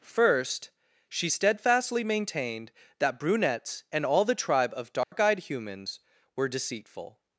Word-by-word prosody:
First, 470 Hz, +1 st, +2 dB, 0.4 s
she 170 Hz, -, -2 dB
steadfastly 235 Hz, -, +3 dB
maintained 145 Hz, -, -3 dB, 0.3 s
that -, -, +1 dB
brunettes -, -, 0 dB
and 155 Hz, -1 st, 0 dB
all 190 Hz, -, +5 dB
the 250 Hz, +2 st, +2 dB
tribe 125 Hz, -, +1 dB
of 125 Hz, -1 st, -9 dB
dark 125 Hz, -, -3 dB
eyed 210 Hz, -1 st, +5 dB
humans 105 Hz, -, -8 dB, 0.4 s
were 135 Hz, +1 st, 0 dB
deceitful. 125 Hz, -4 st, -7 dB
160 Hz, 130 wpm, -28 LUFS, -, 0.4 s, all